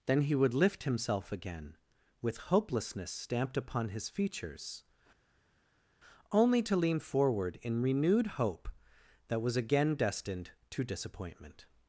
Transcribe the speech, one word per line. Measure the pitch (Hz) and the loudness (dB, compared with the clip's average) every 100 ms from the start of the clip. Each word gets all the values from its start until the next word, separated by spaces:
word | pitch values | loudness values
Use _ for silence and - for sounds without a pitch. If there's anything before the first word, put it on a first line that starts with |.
Then | - 139 | 2 2
he | 143 | 4
would | 139 135 | 4 4
lift | 123 190 - | 4 2 2
himself | 139 120 - 101 - | -4 -2 0 -2 -2
again, | 95 95 82 76 - _ _ _ _ | -8 -8 -10 -12 -16 _ _ _ _
with | 117 - | -4 -4
hopelessness | - 190 214 117 - 98 85 | 0 0 2 -2 -2 -8 -8
stamped | - - 120 131 127 | -10 -4 -2 0 -2
upon | 127 123 113 | -2 -4 -4
his | 107 - | -6 -8
features, | - 196 - 82 69 - - _ _ _ _ _ _ _ _ _ _ _ _ - - _ | -4 -4 -4 -10 -10 -14 -14 _ _ _ _ _ _ _ _ _ _ _ _ -20 -20 _
only | 202 240 247 | 4 6 4
to | 233 190 | 2 2
lean | 165 160 | 4 2
forward | - 135 139 107 90 82 | 0 2 4 2 -2 -4
in | 120 117 | -2 0
renewed | 127 135 160 214 220 | 2 2 4 4 2
hope | - 113 82 - - - - _ _ _ | 0 -2 -2 -10 -12 -20 -20 _ _ _
that | 113 | -2
was | 120 120 | 0 0
again | 113 143 147 147 | 2 2 2 2
destined | 110 - - 92 90 _ _ | 0 -2 -6 -6 -8 _ _
to | - | -6
disappointment. | 127 95 92 - 87 - 76 - - _ | -4 -6 -8 -10 -10 -10 -18 -20 -20 _